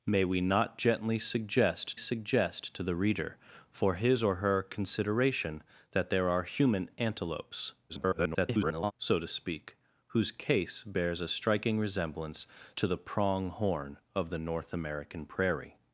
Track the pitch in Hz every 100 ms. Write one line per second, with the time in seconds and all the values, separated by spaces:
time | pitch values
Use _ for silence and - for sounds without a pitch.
0 | - 101 90 92 92 98 - - 117 113
1 | 110 113 - 117 107 - 101 80 - -
2 | - 117 104 120 90 - - - 90 87
3 | 104 101 80 - - - _ - 101 90
4 | 120 127 110 90 101 98 - - 98 -
5 | 101 110 135 127 80 78 - - _ 95
6 | 90 95 90 90 87 - 139 101 - -
7 | 117 104 87 78 - - - - _ -
8 | 92 - 82 82 90 110 90 80 101 -
9 | - 92 85 - - 78 - _ _ _
10 | _ 117 104 - - 120 82 - 104 95
11 | 87 85 85 - - 107 110 110 104 95
12 | 82 76 78 78 - - - - 95 90
13 | - - 98 95 92 87 104 80 71 71
14 | _ 98 85 82 82 82 76 87 78 76
15 | 73 85 73 - 92 78 - - _